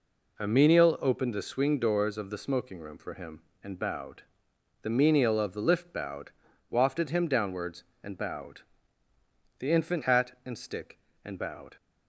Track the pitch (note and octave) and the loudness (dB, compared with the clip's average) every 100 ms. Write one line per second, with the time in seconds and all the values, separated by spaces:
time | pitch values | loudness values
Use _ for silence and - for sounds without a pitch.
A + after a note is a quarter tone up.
0 | _ _ _ _ G#2 A#2 D3+ E3+ E3+ D3 | _ _ _ _ 0 4 6 8 6 4
1 | C#3 A#2+ B2+ G#2 - - C#3+ C#3+ A2+ G#2 | 0 0 -2 -4 -6 -2 -2 0 2 2
2 | G#2 G#2 G2 G2+ - C3 B2 F2+ D#2 D2+ | 0 -2 -8 -8 -4 -4 -4 -12 -12 -12
3 | - E2 E2+ D#2 _ _ G2 F#2 G#2 D#2 | -12 -10 -12 -14 _ _ -12 -6 -4 -6
4 | C#2 C2+ _ _ _ _ _ _ A2 A#2 | -10 -16 _ _ _ _ _ _ -2 2
5 | D3+ D3+ A#2 A2 G#2 G2+ A#2 F3 - - | 4 4 4 2 -2 0 0 0 -2 -8
6 | D2 C#2+ C#2 _ _ _ _ A2+ C3+ - | -8 -10 -12 _ _ _ _ 0 2 0
7 | D3+ E3+ E3+ B2+ G2+ F2+ F2 - _ _ | -2 -2 0 0 0 -4 -8 -10 _ _
8 | G2+ F#2+ G2+ D2+ C#2+ - _ _ _ _ | -12 -6 -6 -6 -12 -18 _ _ _ _
9 | _ _ _ _ _ _ C3 E3 D#3+ E3+ | _ _ _ _ _ _ 2 2 2 -2
10 | C3 B2 B2+ - B2+ A#2+ - F#2 E2 - | 2 2 2 -10 -10 -10 -8 -10 -10 -20
11 | _ _ G#2 F#2 F2+ D2+ C#2 - _ _ | _ _ -12 -6 -6 -8 -16 -20 _ _